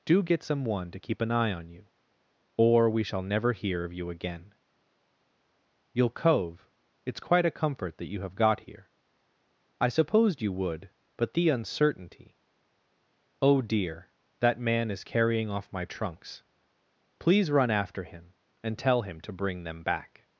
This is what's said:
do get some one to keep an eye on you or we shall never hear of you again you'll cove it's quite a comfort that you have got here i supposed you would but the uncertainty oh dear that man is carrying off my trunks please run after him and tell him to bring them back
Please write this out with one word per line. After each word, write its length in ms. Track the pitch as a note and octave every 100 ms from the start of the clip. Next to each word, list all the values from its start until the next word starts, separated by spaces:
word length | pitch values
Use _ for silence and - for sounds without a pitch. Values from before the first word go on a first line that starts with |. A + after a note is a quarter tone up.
do 180 | - F#3
get 200 | F3 E3
some 220 | - C#3+
one 260 | B2+ G2 F2
to 80 | F#2+
keep 220 | - A2+
an 100 | A2+
eye 220 | A#2 A2+
on 160 | F2 E2
you 180 | E2+ G2+ _ _ _ _ _ _ -
or 320 | A2+ A#2 A#2
we 140 | A2
shall 200 | G#2+ F#2+
never 300 | F#2 G#2+ A#2
hear 320 | A2 G2+ F2
of 80 | F2
you 160 | F2 F2
again 460 | E2+ F2+ E2+ F#2+ _ _ _ _ _ _ _ _ _ _ _ _ _ _
you'll 160 | A#2+ B2
cove 600 | - E3 C3 E2+ E2 _ _ _ _
it's 140 | - -
quite 260 | - F3
a 60 | E3+
comfort 460 | - D#3 C3+ F2+ -
that 120 | E2+
you 120 | F#2+
have 140 | F#2+
got 260 | F#2+ A2 G#2+
here 300 | - E2+ _ _ _ _ _ _ _ _ _ _
i 80 | B2
supposed 520 | - D3+ G#3+ A3+ D#3+
you 120 | G#2+
would 360 | F#2 F#2 E2 F#2 _ _ -
but 160 | A2+
the 160 | - F3
uncertainty 880 | B2 A2 - D3+ - F2 - - _ _ _ _ _ _ _ _ _ _ _
oh 200 | C#3 C#3
dear 520 | A2+ A2 F2 D#2+ - _ _ _
that 180 | A#2+ A#2
man 320 | A#2+ A#2 A2+
is 140 | G2
carrying 460 | - A#2 A#2 A2+ A2
off 240 | G2+ -
my 120 | F#2+
trunks 580 | F2+ - G2+ D#2+ - - _ _ _ _ _ _ _ _
please 320 | D#3+ G3+ E3
run 200 | C#3+ A#2+
after 320 | G#2+ G2 -
him 320 | F2 E2+ E2+ _ _ _
and 140 | A2+ G#2+
tell 260 | C3+ B2
him 180 | G2+ E2
to 120 | -
bring 320 | F#2 G2 F2+
them 200 | E2+ E2
back 420 | E2 E2+ - _ _